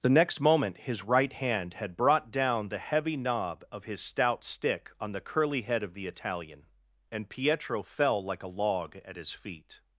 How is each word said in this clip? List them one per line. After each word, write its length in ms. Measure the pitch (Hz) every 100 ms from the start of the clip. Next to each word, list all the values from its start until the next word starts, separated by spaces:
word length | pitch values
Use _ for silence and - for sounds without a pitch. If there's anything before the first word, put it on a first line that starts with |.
The 80 | 131
next 300 | 139 170 -
moment 400 | 147 160 107 90
his 240 | - 110
right 280 | 101 127 135
hand 440 | - 131 107 90
had 200 | - 104
brought 360 | 90 127 151 117
down 380 | 135 131 117 104
the 100 | 98
heavy 360 | - 156 156
knob 480 | 151 127 117 90 80 -
of 120 | 107
his 180 | 110 101
stout 420 | - - 123 117
stick 460 | - - 143 92 - _
on 120 | 107
the 100 | 98
curly 400 | - 156 151 143
head 220 | 107 117
of 100 | 101
the 140 | 95 92
Italian, 580 | - 107 87 78 73 - _ _ _ _
and 160 | 110 104
Pietro 540 | - 139 156 - 113
fell 420 | 98 - 143 107
like 180 | 95 92
a 60 | 95
log 480 | 92 104 92 80 98
at 140 | 98 87
his 160 | 78
feet. 480 | - 104 80 _ - _